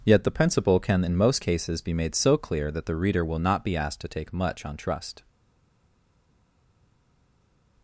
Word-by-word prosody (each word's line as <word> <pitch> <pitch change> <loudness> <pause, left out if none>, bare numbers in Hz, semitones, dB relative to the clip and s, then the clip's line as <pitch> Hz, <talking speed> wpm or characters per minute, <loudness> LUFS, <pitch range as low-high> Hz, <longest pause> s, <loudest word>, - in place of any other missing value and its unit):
Yet 105 -3 +7
the - - +1
principle 155 - +3
can 95 -2 +1
in 90 0 -1
most 115 +9 +4
cases 85 -1 -2
be 85 - -5
made 80 -2 -3
so 140 +2 +5
clear 75 - -4
that 80 0 -7
the 85 - -3
reader 90 0 0
will 80 0 -4
not 95 +4 +1
be 95 -6 -1
asked 75 -1 -5
to - - -8
take 80 -1 -9
much 90 -1 -4
on 75 0 -9
trust. - - -7
85 Hz, 175 wpm, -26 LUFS, 80-100 Hz, -, Yet